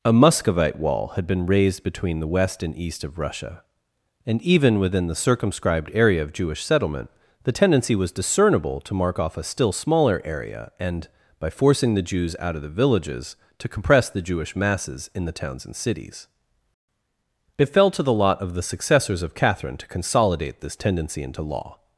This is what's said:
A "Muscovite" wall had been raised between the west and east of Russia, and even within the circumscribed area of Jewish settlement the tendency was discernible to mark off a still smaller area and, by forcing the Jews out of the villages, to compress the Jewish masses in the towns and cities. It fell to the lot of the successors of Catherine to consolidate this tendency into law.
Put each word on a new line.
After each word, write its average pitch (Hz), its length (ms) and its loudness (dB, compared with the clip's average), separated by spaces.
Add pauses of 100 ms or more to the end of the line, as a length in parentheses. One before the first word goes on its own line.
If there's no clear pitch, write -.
A 117 100 4
"Muscovite" 113 640 4
wall 67 320 -2
had 90 180 -6
been 92 180 0
raised 98 380 2
between 85 380 -2
the 78 60 -4
west 92 360 0
and 80 120 -6
east 82 280 -8
of 78 160 -10
Russia, 71 420 -8 (640)
and 113 160 -2
even 139 380 4
within 92 260 2
the 82 240 -2
circumscribed 92 640 -2
area 104 300 4
of 76 100 -8
Jewish 78 300 -4
settlement 80 480 -2 (320)
the 127 80 -2
tendency 131 480 2
was 92 160 -2
discernible 92 680 2
to - 140 -10
mark 92 260 0
off 82 180 -4
a 80 60 -8
still 110 300 0
smaller 151 500 2
area 55 560 -10
and, 87 300 -6 (320)
by 80 80 -2
forcing 135 460 2
the 92 140 0
Jews 87 300 -2
out 85 160 -4
of 76 60 -6
the 73 80 -10
villages, 80 680 -2 (220)
to - 100 -10
compress 123 420 2
the 98 120 -6
Jewish 82 340 -4
masses 92 580 -4
in 92 120 -4
the 80 80 -6
towns 67 320 -10
and 53 100 -14
cities. - 540 -8 (1300)
It 139 100 4
fell 196 240 4
to 180 120 -4
the 131 100 2
lot 98 280 2
of 90 120 -6
the 87 100 -4
successors 101 580 0
of 85 140 -6
Catherine 90 420 -2
to - 100 -16
consolidate 87 760 0
this 69 160 -10
tendency 85 460 -2
into 67 180 -8
law. 73 380 -8 (200)